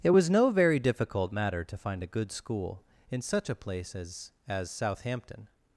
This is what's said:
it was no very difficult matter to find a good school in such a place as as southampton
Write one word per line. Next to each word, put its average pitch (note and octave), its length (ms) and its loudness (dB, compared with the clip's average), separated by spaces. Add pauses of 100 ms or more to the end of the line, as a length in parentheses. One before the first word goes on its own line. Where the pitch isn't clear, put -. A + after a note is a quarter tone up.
it F3 80 6
was F3+ 200 6
no A#3 200 6
very F3 300 4
difficult G#2+ 540 0
matter G2 320 -2
to G2+ 120 -12
find F#2+ 240 -6
a F2 60 -8
good A2 240 -4
school F#2+ 540 -6 (260)
in B2+ 100 -4
such G3+ 300 -4
a B2 60 -4
place F#2 400 -8
as F2+ 360 -12 (160)
as F#2+ 220 -6
southampton A2 800 -6 (300)